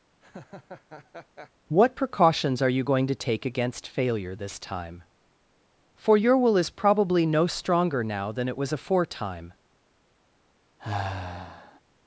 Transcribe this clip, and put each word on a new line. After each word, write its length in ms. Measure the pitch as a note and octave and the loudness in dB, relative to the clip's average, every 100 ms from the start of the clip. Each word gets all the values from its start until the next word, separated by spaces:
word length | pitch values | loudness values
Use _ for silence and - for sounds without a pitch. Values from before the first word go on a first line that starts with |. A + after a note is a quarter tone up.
| _ _ _ F#3 C3+ F#3+ _ E3+ _ D3+ _ E3+ - - D3 _ _ | _ _ _ -20 -18 -20 _ -20 _ -20 _ -20 -20 -20 -20 _ _
What 280 | D#3 B3 | 4 4
precautions 680 | - - - E3 D#3 D3 B2+ | 2 -6 4 4 4 -2 0
are 80 | C3 | 0
you 160 | B2+ | 0
going 220 | B2+ C3 C3 | 0 0 0
to 80 | |
take 320 | C3+ - A2+ C3 | -2 -2 -2 -2
against 400 | B2 B2 - - | -2 -4 -4 -8
failure 480 | - B2+ A2 F2+ | -2 -2 -2 -6
this 240 | F#2 G2 - | -8 -10 -12
time? 440 | - F#2 E2+ F2 - _ _ _ _ _ _ _ _ _ | -10 -8 -8 -14 -20 _ _ _ _ _ _ _ _ _
For 180 | - | 4
your 220 | G#3+ A#3 C4 | 4 6 4
will 220 | A#3+ G3+ | 4 4
is 100 | E3+ | 0
probably 560 | - G3+ G3+ F#3 F3+ | 0 2 4 2 2
no 220 | E3 D#3 E3+ | 4 2 2
stronger 580 | - - F3 F3+ C3 | -2 0 2 2 0
now 280 | A2 G2+ G2+ | -2 -4 -4
than 160 | A2+ B2 | -4 -4
it 80 | B2 | -4
was 140 | C3+ | -4
aforetime. 840 | D3+ - F#3+ E3 - G2+ F2 E2+ - _ _ _ _ _ _ _ _ _ _ _ _ A2+ G#2 F#2+ F#2+ F2+ F2 E2 - - - _ _ | -4 0 0 0 -4 -8 -8 -14 -18 _ _ _ _ _ _ _ _ _ _ _ _ -6 -4 -4 -6 -10 -12 -14 -18 -20 -20 _ _